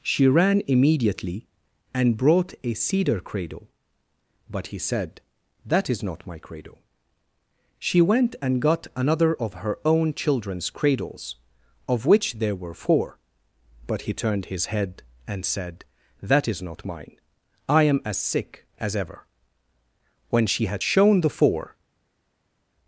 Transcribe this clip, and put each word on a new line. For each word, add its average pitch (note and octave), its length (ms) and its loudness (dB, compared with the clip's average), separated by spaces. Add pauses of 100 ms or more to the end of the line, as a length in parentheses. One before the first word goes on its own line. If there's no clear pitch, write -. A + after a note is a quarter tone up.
She - 260 2
ran F#3 400 4
immediately B2 800 2 (460)
and B2 240 2
brought E3 360 2 (100)
a A#2 100 -4
cedar D3+ 460 -2
cradle; - 480 -8 (840)
but G2 180 -6
he G2 120 -10
said: F2+ 420 -6 (420)
"That D3+ 280 -2
is A2+ 100 -2
not F2+ 240 -6
my E2+ 140 -10
cradle." - 420 -16 (960)
She - 240 2
went A#3 400 4
and C3 200 0
got D#3 340 0
another D#3 400 2
of F#2 300 -6
her G#2+ 200 -2
own D#3+ 280 2
children's G2+ 580 -2
cradles, - 640 -2 (520)
of B2 200 0
which G#3 260 4
there G#2+ 220 -2
were F2+ 180 -10
four; - 460 0 (680)
but G#2+ 180 -4
he G#2 100 -4
turned G#2 320 -2
his F#2 220 -6
head G2+ 360 -4 (240)
and F#2+ 180 -6
said: F2 400 -8 (340)
"That C#3 280 2
is G2+ 160 -4
not E2+ 220 -10
mine; E2 320 -10 (520)
I D#3 140 6
am C#3+ 200 2
as G#2 140 -4
sick - 480 -6 (140)
as G#2 160 -4
ever." F#2 320 -6 (1040)
When A#2 160 2
she - 180 -2
had G2 180 -6
shown G3+ 420 4
the D3+ 120 0
four F2+ 400 0 (1120)